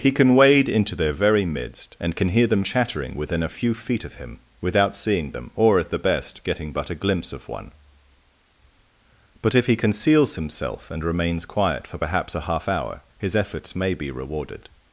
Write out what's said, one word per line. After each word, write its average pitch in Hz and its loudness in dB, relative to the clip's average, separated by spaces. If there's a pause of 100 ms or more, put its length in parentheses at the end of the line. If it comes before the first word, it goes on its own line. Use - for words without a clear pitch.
He 135 4
can 131 6
wade 139 6
into 107 0
their 78 0
very 101 2
midst 71 -6
and 85 -2
can 92 0
hear 113 4
them 104 2
chattering 73 -4
within 80 -2
a 80 -6
few 117 0
feet 117 -4
of - -12
him 60 -12 (200)
without 98 2
seeing 82 0
them 60 -12
or 107 6
at 85 0
the 82 -2
best - -2
getting 78 -4
but 69 -4
a 87 -4
glimpse 95 -2
of 67 -12
one. 52 -10 (1700)
But 110 2
if 123 4
he 120 4
conceals 131 2
himself 76 -6
and 80 -6
remains 85 -2
quiet 87 -2
for - -12
perhaps 80 -2
a 80 -4
half 82 -2
hour 69 -4 (160)
his 95 -2
efforts - -4
may 95 0
be 71 -6
rewarded. 67 -8 (240)